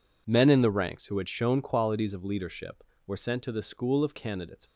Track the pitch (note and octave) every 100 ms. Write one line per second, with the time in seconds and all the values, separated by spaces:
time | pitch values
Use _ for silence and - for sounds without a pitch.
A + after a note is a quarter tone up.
0 | _ _ - A#2 C#3 C3+ A#2 G2+ F2+ -
1 | - G2+ F#2 - A#2+ C3 - B2 A2 G#2+
2 | G#2+ G2+ F#2+ G2+ F2 - - - _ _
3 | - G2 - B2 C3 A2 - - B2 C#3
4 | D3 - A2+ G2 E2+ - -